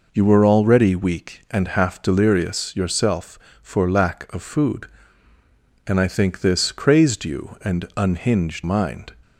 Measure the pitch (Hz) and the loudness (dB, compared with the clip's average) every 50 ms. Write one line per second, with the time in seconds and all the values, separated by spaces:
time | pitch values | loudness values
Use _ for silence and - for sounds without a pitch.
0 | _ _ _ 107 98 104 104 104 104 104 104 107 104 110 117 123 117 95 92 87 | _ _ _ 0 4 4 6 6 6 6 4 4 4 4 4 4 4 4 2 0
1 | 95 92 85 80 _ - - - _ _ - 104 92 85 - - 92 92 - - | -2 -4 -4 -4 _ -16 -20 -20 _ _ -4 -4 -4 -2 0 -2 -2 -2 -4 -4
2 | - 101 92 95 104 110 104 90 85 87 95 - - - - 101 90 85 - - | -2 0 2 2 2 2 2 0 -2 -4 -6 -10 -10 -8 -6 -6 -6 -4 -2 -2
3 | 117 107 90 85 - - - - _ - _ _ _ - - 107 92 90 92 98 | -2 -2 -2 -4 -8 -16 -20 -20 _ -20 _ _ _ -6 -2 -2 0 2 2 2
4 | 95 87 87 _ - - - 92 - - - 151 151 120 - - - - - _ | 0 0 -2 _ -16 -14 -14 -14 -14 -6 -2 -2 -2 -2 -2 -6 -12 -18 -20 _
5 | _ _ _ _ _ _ _ _ _ _ _ _ _ _ _ _ _ - 98 95 | _ _ _ _ _ _ _ _ _ _ _ _ _ _ _ _ _ -2 0 0
6 | 92 92 - - 101 92 - - - 95 92 - - - - - - 139 143 160 | 0 0 0 0 -2 -2 -2 -2 0 0 0 0 -2 -6 -6 -2 2 4 4 4
7 | 160 143 110 - - 80 71 - - - - - - 104 90 87 87 - _ 104 | 4 2 0 -4 -6 -8 -8 -8 -10 -14 -20 -8 -6 -4 -4 -4 -6 -8 _ -2
8 | 101 92 90 85 - 123 120 98 85 80 78 - - 82 95 107 98 71 55 - | -2 -2 -2 -2 0 0 0 0 0 -2 -6 -8 -6 -2 -2 -2 -2 -4 -6 -12
9 | - - - _ _ _ _ | -18 -20 -20 _ _ _ _